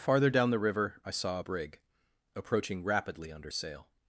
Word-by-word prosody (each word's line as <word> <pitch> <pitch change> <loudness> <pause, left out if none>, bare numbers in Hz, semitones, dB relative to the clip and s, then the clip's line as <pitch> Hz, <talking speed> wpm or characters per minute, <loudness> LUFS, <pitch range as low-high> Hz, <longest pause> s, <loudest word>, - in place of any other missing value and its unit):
Farther 140 +1 +5
down 125 -2 +5
the 115 - +3
river, 105 -1 0
I 100 - -7
saw 90 -1 -1
a - - -4
brig, 90 - -6 0.6
approaching 90 -2 -2
rapidly 80 -6 -2
under 75 -1 -14
sail. - - -6
105 Hz, 175 wpm, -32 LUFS, 90-120 Hz, 0.6 s, Farther